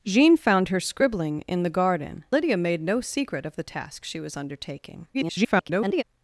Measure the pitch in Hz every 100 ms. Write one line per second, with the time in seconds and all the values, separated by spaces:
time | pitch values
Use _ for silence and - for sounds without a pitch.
0 | 214 202 311 330 - 190 185 185 - -
1 | 269 214 156 151 - 180 175 185 185 175
2 | 143 - - 285 320 190 170 170 160 226
3 | - - 277 147 151 - 156 151 147 -
4 | - 165 151 147 143 143 - 143 - -
5 | 170 262 165 175 220 190 - 180 202 359
6 | - _